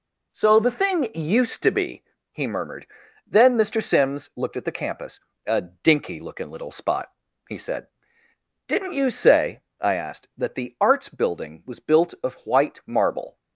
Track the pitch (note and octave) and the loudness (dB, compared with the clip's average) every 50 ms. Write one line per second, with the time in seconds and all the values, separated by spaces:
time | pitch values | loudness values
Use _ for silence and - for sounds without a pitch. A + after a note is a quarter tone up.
0 | _ _ _ _ _ _ _ - - G#3+ G#3+ A3 G3 B3 A#3 - F#4+ G4 F#4+ E4+ | _ _ _ _ _ _ _ 0 2 4 4 4 4 2 0 0 0 0 0 0
1 | C#4 - - E3 D#3 D3+ G3 B3 B3 A3 - - - C#3 G2 G#2+ F2 B1+ B1 - | -2 -2 -4 -6 -2 2 2 2 2 0 -4 0 0 2 2 2 -4 -4 -6 -14
2 | _ _ _ _ _ _ _ - C#3 A#2+ G#2 F#2 E2+ D2+ C#2+ C#2+ - _ - - | _ _ _ _ _ _ _ -6 -6 -4 -4 -6 -6 -6 -10 -14 -16 _ -20 -20
3 | - _ _ _ _ _ - G#3 A#3+ B3+ B3 A3+ G#3+ - - A3 - - - D3+ | -20 _ _ _ _ _ 4 6 6 6 4 2 -2 0 -2 -4 -2 2 2 2
4 | C3+ C3+ C#3 C#3+ - - _ B2+ B2+ A#2+ - B2+ - - - - D3+ A2+ E2 - | 2 2 -2 -8 -10 -12 _ -6 -6 -6 -6 -6 -6 -6 -8 -6 -6 -6 -6 -8
5 | E2 C#2 - - _ _ _ _ _ G#2 A2+ G#2+ F2+ F2 _ _ _ D#3+ D#3 C#3+ | -10 -12 -12 -18 _ _ _ _ _ -2 -2 -2 -2 -6 _ _ _ 4 4 4
6 | D3 - F2 D#2 D#2+ D#2+ - - F2+ D2 D2+ D#2+ D#2 D2 - - _ - D2+ C#2 | 0 -8 -12 -10 -10 -12 -10 -10 -10 -10 -8 -10 -10 -10 -10 -4 _ -2 -2 -2
7 | - _ _ _ _ _ _ _ _ _ A2 F2+ - - D2+ B1 B1 _ _ _ | -4 _ _ _ _ _ _ _ _ _ -12 -10 -6 -6 -6 -6 -8 _ _ _
8 | _ _ _ _ _ _ _ _ _ _ _ _ _ - C4+ - F#4 F4+ - C#4 | _ _ _ _ _ _ _ _ _ _ _ _ _ -4 -4 -4 -4 -4 -4 -2
9 | C#4 B3+ - - - D3+ A#2 F#2 D2+ D#2 G#2 B2+ _ _ _ _ - G2+ G2 F2 | -2 -2 -2 4 6 6 6 6 4 -2 -6 _ _ _ _ _ -2 0 0 0
10 | D#2+ D2+ D2 - - _ _ - B2+ A#2 - - B2 - _ _ G3+ A3+ C#4 C4+ | -4 -8 -12 -14 -18 _ _ -6 -6 -6 -4 -8 -8 -8 _ _ 2 2 2 0
11 | - - - - A#2 F#2 F2 D#2+ D#2+ D2+ D#2+ D#2+ _ - A#2 - _ - D#3 D3+ | -2 -16 -4 -2 -2 -2 0 -4 -8 -12 -12 -16 _ -14 -14 -12 _ 2 4 4
12 | - C3 - _ - C3 - - _ G#2+ A#2 C3+ D3 - _ - _ - A#2+ A#2 | 4 0 -6 _ -8 -8 -8 -8 _ 0 2 2 2 0 _ -18 _ -4 0 0
13 | G2+ F2 - - G1+ - _ _ _ _ _ | 0 0 0 -4 -10 -12 _ _ _ _ _